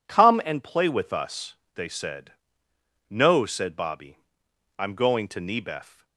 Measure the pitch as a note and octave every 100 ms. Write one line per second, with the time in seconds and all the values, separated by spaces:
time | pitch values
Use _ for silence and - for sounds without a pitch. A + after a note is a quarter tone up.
0 | - - A3+ A3+ D#3+ D3+ - E3+ F3 A#2
1 | - E2+ C#2 - - _ _ - E2+ -
2 | E2 C#2+ C2+ _ _ _ _ _ _ _
3 | _ G#2 D3 E3+ G#2 - F#2 E2 E2 D#2
4 | C#2+ _ _ _ _ _ _ - G2+ G2
5 | B2+ A#2+ G2+ G2+ F2+ A#2 E2+ D2 - _
6 | _